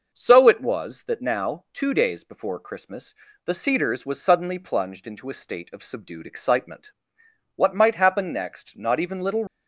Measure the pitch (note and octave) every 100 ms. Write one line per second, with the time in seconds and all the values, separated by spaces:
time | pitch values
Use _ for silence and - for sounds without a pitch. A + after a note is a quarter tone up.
0 | _ - - B3+ C4 - B2 F2+ E2+ B2+
1 | - A2+ B2 G#2+ F#2+ E3+ _ - C#4 F#3+
2 | G#2 E2+ - G#2 G#2+ F2+ - F#2+ - A#2
3 | - - - _ - F3+ - C4 C3+ B2
4 | C3 C#3 - F3 F3+ F#3 F#3 A2+ F#2+ F#2+
5 | A2+ G#2 C3 C3 - F2+ E2+ G#2 - A#2+
6 | F2+ E2 D#2+ - - B2+ - D#2+ - _
7 | _ _ _ _ _ - C#3+ F#3+ A3 G#3+
8 | F#3+ G3 F#3 A2+ F2+ - - - A2+ C3
9 | E3+ F#3 F#3 G#3+ G#3 _